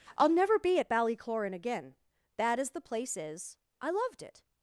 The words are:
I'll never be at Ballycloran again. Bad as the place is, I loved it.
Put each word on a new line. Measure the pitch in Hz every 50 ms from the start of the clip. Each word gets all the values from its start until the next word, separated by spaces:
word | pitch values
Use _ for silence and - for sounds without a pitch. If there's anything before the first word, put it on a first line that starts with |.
| _ - -
I'll | - 269 311
never | 330 339 381 392 440 415
be | - 359 370
at | 339 - _
Ballycloran | 226 226 233 226 233 220 - 233 226 226 208 196 190
again. | 175 165 165 - 185 135 135 131 _ _ _ _ _ _ _ _
Bad | - 220 233 240 247
as | 269 254
the | _ 339
place | _ - 240 220 254 - -
is, | 190 156 156 151 180 - - - _ _ _ _ _
I | - 302
loved | 349 415 494 494 - - 151
it. | - _ - _ _ _ _